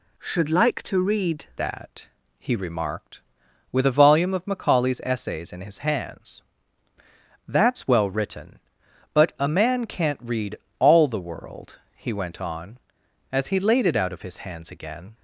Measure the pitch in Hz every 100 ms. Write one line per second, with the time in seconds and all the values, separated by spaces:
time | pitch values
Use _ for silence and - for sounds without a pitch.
0 | _ _ - 180 156 165 240 - - 190
1 | 185 214 180 151 - - 73 - - -
2 | - _ _ _ - 110 90 85 78 80
3 | _ - _ _ _ _ _ 127 131 127
4 | 143 151 180 190 202 196 - 127 127 127
5 | - 127 - 82 85 90 101 - 151 143
6 | 80 - - - _ _ _ _ _ _
7 | _ _ _ _ - 127 220 - - 120
8 | 101 98 104 - 82 - _ _ _ _
9 | _ 151 160 - 143 160 240 254 233 -
10 | 156 147 117 117 104 95 _ _ 139 165
11 | 147 110 85 82 - - - - _ _
12 | - 101 87 - 90 82 90 123 _ _
13 | _ _ _ 135 135 190 202 254 202 120
14 | 92 87 95 - 95 85 85 - 78 78
15 | 92 110